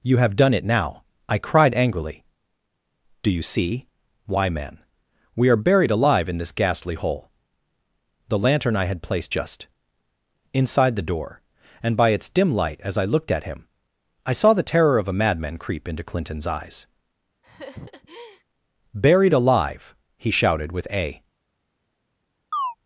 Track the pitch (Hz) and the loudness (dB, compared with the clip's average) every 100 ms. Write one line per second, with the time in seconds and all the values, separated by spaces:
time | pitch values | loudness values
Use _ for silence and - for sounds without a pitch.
0 | 123 123 120 101 135 110 101 117 80 - | 2 2 2 4 2 2 0 -2 -2 -8
1 | _ _ - 107 - 160 151 120 123 92 | _ _ -6 -6 0 4 4 4 0 -2
2 | 78 - _ _ _ _ _ _ _ _ | -8 -12 _ _ _ _ _ _ _ _
3 | _ _ 107 87 - - 87 120 - _ | _ _ -2 0 0 0 -2 -4 -8 _
4 | _ _ - 95 95 80 69 - _ _ | _ _ -4 -2 -2 -4 -8 -16 _ _
5 | _ _ _ - 127 113 127 196 139 107 | _ _ _ 0 4 4 4 2 2 2
6 | 139 110 85 85 85 - 95 85 87 80 | 2 2 0 -4 -6 -2 -2 -2 -6 -6
7 | 85 73 _ _ _ _ _ _ _ _ | -4 -6 _ _ _ _ _ _ _ _
8 | _ _ _ 104 120 147 123 107 90 90 | _ _ _ -2 0 0 0 -2 -2 -4
9 | - 90 - - 69 - - _ _ _ | -4 -6 -4 -6 -6 -10 -12 _ _ _
10 | _ _ _ _ _ 131 131 - 131 110 | _ _ _ _ _ -2 2 2 2 0
11 | 82 82 73 - _ _ _ - 117 113 | -4 -6 -6 -14 _ _ _ -6 -4 2
12 | 117 101 - - 190 107 80 76 101 98 | 2 2 0 0 0 0 -2 -4 -4 -2
13 | 95 151 - 78 87 67 - _ _ _ | 0 -2 -2 -4 -4 -14 -16 _ _ _
14 | _ _ - 127 214 208 - 165 160 123 | _ _ -4 2 4 4 2 2 4 2
15 | 98 92 110 85 78 82 - 82 - 78 | 0 0 0 0 -4 -8 -8 -6 -6 -8
16 | - 90 78 78 85 76 - - - _ | -6 -8 -6 -6 -6 -6 -8 -12 -12 _
17 | _ _ _ _ _ - 285 262 - 330 | _ _ _ _ _ -20 -18 -16 -18 -20
18 | _ 403 466 392 _ _ _ _ _ 104 | _ -20 -20 -20 _ _ _ _ _ 0
19 | 135 180 190 143 123 120 73 - - _ | 4 6 4 4 4 2 0 -8 -20 _
20 | _ _ 117 - 104 80 78 87 - 101 | _ _ -2 2 2 0 -4 -8 -6 -4
21 | 78 - _ _ _ _ _ _ _ _ | -4 -8 _ _ _ _ _ _ _ _
22 | _ _ _ _ _ 1077 1047 906 | _ _ _ _ _ -6 -6 -8